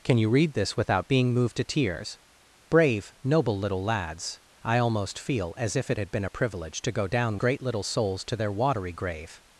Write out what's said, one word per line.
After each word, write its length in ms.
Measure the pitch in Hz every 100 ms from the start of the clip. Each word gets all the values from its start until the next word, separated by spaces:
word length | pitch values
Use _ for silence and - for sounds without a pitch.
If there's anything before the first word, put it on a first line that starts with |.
Can 140 | - 120
you 140 | 110
read 220 | 131 165
this 220 | 123 95
without 320 | - 107 98 -
being 240 | 131 123
moved 260 | 120 120 -
to 60 |
tears? 540 | 123 156 113 85 - - _ _ _ _ _
Brave, 420 | 160 156 107 - -
noble 360 | 131 160 123 101
little 240 | 101 95
lads! 560 | 98 110 85 82 - - _ -
I 160 | 113 120
almost 400 | 120 107 98 -
feel 340 | - 131 85 -
as 180 | 113
if 160 | 135 -
it 80 | 117
had 100 | 98
been 160 | 113
a 60 | 95
privilege 520 | - 123 95 80 -
to 100 | -
go 160 | 113 98
down 280 | 120 120
great 260 | 101 123 139
little 220 | 127 113
souls 420 | - - 104 95
to 120 | - 110
their 140 | 107
watery 420 | 101 135 117 90
grave. 500 | 85 92 80 82 - _